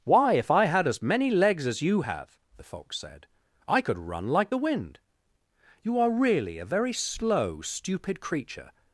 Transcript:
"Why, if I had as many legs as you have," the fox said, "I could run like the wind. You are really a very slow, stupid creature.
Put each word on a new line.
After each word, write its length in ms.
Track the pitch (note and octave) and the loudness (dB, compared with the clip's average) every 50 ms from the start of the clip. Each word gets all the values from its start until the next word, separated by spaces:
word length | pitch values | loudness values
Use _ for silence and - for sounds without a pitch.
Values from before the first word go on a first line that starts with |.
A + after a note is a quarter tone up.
| _ | _
"Why, 300 | - E3+ A#3+ C#4+ C4 G3+ | 6 6 6 6 6 4
if 160 | B2+ A2 - | 2 2 4
I 160 | D3 F#3 A3 | 4 4 4
had 220 | E3 D#3+ F#3+ E3+ | 4 2 2 2
as 160 | C3+ A2 - A2+ | 0 -2 -2 0
many 260 | A2+ G3 B3 C4+ C4 | 0 0 0 2 2
legs 380 | A3+ F3 F#3+ G#3 G3+ D#3+ C#3 | 2 4 4 4 2 0 -2
as 160 | B2 A2+ - D3 | -4 -2 -2 0
you 180 | F3 G#3 G3+ | 0 0 0
have," 380 | C#3+ A2 E2+ D2 C2+ _ _ _ _ _ _ | -2 -4 -6 -8 -10 _ _ _ _ _ _
the 80 | - - | -20 -16
fox 320 | - - E2+ - _ - | -14 -14 -14 -12 _ -12
said, 300 | - - C#2+ C#2+ D2 - _ _ _ _ _ _ _ _ - | -12 -12 -14 -16 -18 -20 _ _ _ _ _ _ _ _ 0
"I 140 | - C4 | 0 0
could 160 | B3 - G#2 F2 | 2 0 -4 -4
run 320 | E2+ E2+ F2 F2 F#2 A2+ | -4 -6 -6 -6 -2 0
like 220 | C#3+ F#3 G#3 - | 2 0 2 0
the 80 | B3+ | -2
wind. 420 | C4 C#4 D#4 D4+ G3 G2 D2+ - - _ _ _ _ _ _ _ _ _ _ _ _ _ - - _ _ | -2 -2 -2 -2 -2 -4 -8 -14 -20 _ _ _ _ _ _ _ _ _ _ _ _ _ -20 -20 _ _
You 180 | A3 A#3+ B3 | -2 0 2
are 100 | A#3 A#3 | 2 2
really 480 | A3+ A#3 C4+ B3+ G#3 D3+ G#2 F2 E2 D#2+ | 4 2 4 4 4 2 2 -2 -6 -8
a 60 | F2 | -6
very 260 | G2+ E3 G3+ A#3+ B3+ | -2 0 0 0 0
slow, 720 | A#3 - - - - - A3+ A3+ G#3 E3 A2+ F2+ D#2+ D#2 | -2 -4 -6 -6 -6 -2 0 0 2 2 2 0 -2 -6
stupid 580 | D#2+ - - - - F#3 F#3+ F3+ - - F#3 - | -10 -10 -10 -6 -4 -4 -4 -4 -4 -6 -8 -6
creature. 540 | - - F3 D3 A#2 - - - C2 - _ _ _ _ | -6 -4 -4 -4 -6 -8 -14 -16 -16 -18 _ _ _ _